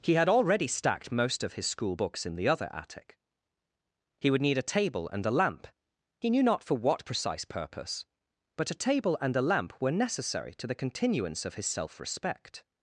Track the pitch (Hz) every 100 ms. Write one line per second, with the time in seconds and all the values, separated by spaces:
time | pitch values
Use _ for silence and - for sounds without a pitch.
0 | - 165 165 233 185 202 143 - 139 110
1 | - 120 123 - 110 - 98 - 104 87
2 | 95 - 87 85 104 160 90 78 - -
3 | - _ _ _ _ _ _ _ _ _
4 | _ _ 139 135 143 131 - 208 202 110
5 | 82 101 104 131 185 82 - _ _ _
6 | _ _ 233 247 247 208 - 135 120 -
7 | - 117 104 78 - - 78 69 65 -
8 | - _ _ _ _ - 156 165 247 277
9 | 196 160 135 127 135 185 87 - 131 175
10 | 240 - - 85 60 - 117 123 131 -
11 | 247 175 87 80 92 - - - 80 -
12 | 67 - - - - - _ _